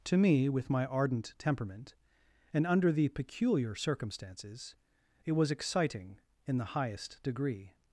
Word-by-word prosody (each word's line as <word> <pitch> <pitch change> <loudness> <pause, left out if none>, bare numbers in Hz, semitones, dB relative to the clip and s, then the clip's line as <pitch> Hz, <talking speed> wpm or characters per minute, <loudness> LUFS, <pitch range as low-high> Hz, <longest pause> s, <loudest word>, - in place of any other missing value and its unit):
To 180 - +3
me, 150 -9 +6
with 130 -2 -2
my 130 -2 +2
ardent 130 -4 -1
temperament, 120 -6 -4 0.6
and 150 0 +3
under 175 -1 +5
the 150 -2 +3
peculiar 140 - -1
circumstances, 105 -5 -6 0.5
it 160 - -2
was 155 -1 +4
exciting 115 - -2 0.3
in 135 -3 0
the 120 - -5
highest 125 -9 -5
degree. 125 -8 -4
135 Hz, 135 wpm, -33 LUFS, 115-155 Hz, 0.6 s, me